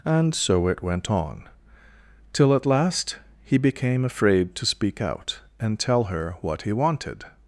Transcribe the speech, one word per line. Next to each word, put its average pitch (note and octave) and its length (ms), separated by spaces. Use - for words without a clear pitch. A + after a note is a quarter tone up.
And D#3+ 280
so F2+ 340
it F2+ 140
went F2+ 280
on, D#2 380
till C#3 220
at B2+ 100
last C#3+ 520
he - 140
became B2+ 480
afraid F#2+ 500
to - 100
speak - 360
out - 400
and A2 200
tell B2 260
her E2+ 360
what D#2 220
he G#2 120
wanted. B2 520